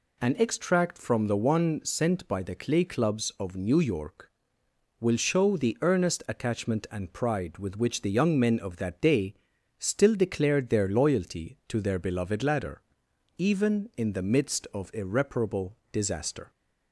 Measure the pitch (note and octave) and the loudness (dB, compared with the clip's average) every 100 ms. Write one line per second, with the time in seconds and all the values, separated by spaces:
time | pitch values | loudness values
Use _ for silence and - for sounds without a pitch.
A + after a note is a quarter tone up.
0 | _ _ B2 - A#3 - - F3 F3 - | _ _ -2 0 0 -2 0 0 0 -6
1 | - A#2 G#2 G2+ A#2+ D#3+ E3+ D#3 - - | -2 0 2 2 2 2 2 -2 -4 -2
2 | E3 F3+ - F#2+ F#2 F#2 - D#3+ F3+ - | 0 0 -2 -6 -4 -8 0 0 0 0
3 | A2 A2 - - F#2+ F#2 G2 D#3 C#3+ E2 | 0 0 -6 -6 -8 -4 2 2 2 -2
4 | D2+ - - _ _ _ _ _ _ _ | -8 -14 -20 _ _ _ _ _ _ _
5 | A#2 A#2 - F#3 G3+ F#3+ B2 - E3 F#3 | 0 2 2 2 2 2 0 0 0 2
6 | F3+ - - A2 B2 A#2 - A2 - G#2+ | 2 -2 -6 -4 -4 -4 -2 -4 -4 -8
7 | F#2 - A#2+ G#2 F2 F2 G2 G2 A#2+ - | -10 -4 -2 -2 -4 -6 -8 -2 -2 0
8 | G2+ G#2 E3 D3 A#2+ A2+ G2 F2 F#2 - | 0 2 4 4 4 2 -2 -6 -8 0
9 | D#3 B2+ F#2+ - _ _ _ _ - - | 2 2 0 -8 _ _ _ _ -8 4
10 | G#3 G#3 F#3 - D3 C#3+ B2 A2 G2 G#2+ | 4 4 0 2 2 2 2 2 2 4
11 | D3+ B2+ E2+ E2+ D#2+ - _ A2+ G2+ F#2+ | 4 2 -2 -8 -10 -14 _ -2 0 -2
12 | F#2 F2+ F2+ G#2+ C#3 D3 D2 C#2+ _ _ | -2 -2 -2 -2 0 -2 -4 -12 _ _
13 | _ _ _ - F#3+ G3 G#3 G#3 G3+ - | _ _ _ -2 0 2 2 0 -4 -4
14 | A2 G2 F#2 C3 D3+ - - G2+ F#2 G#2+ | -2 0 2 2 2 -6 -6 -10 -8 -8
15 | F#2+ A2+ C#3 B2+ G#2+ G2+ F#2+ - _ G#2 | -2 -2 0 -2 -2 -2 -4 -10 _ -4
16 | G2+ E2 - - - _ _ _ _ | -2 -4 -6 -10 -16 _ _ _ _